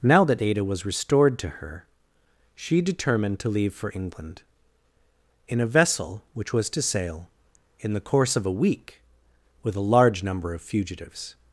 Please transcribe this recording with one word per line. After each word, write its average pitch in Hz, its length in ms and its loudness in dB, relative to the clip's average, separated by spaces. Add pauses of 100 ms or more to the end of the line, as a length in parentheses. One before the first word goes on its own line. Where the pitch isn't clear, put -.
Now 165 220 6
that 127 160 0
Ada 104 220 0
was 98 200 -4
restored 139 560 2
to 87 100 -6
her, 76 360 -14 (680)
she - 260 0
determined 117 580 -2
to 120 100 -4
leave 101 260 0
for - 180 -8
England; 85 500 -10 (1040)
in 120 100 -2
a 117 80 0
vessel 110 560 0 (120)
which - 180 -6
was 113 180 0
to 151 120 -4
sail, 87 480 -4 (500)
in 107 140 -4
the 101 120 -4
course 131 300 2
of 98 100 -2
a 95 120 -2
week, - 440 -2 (600)
with 107 100 -2
a 101 160 -2
large 117 320 6
number 90 320 -4
of 85 80 -12
fugitives. - 720 -6 (180)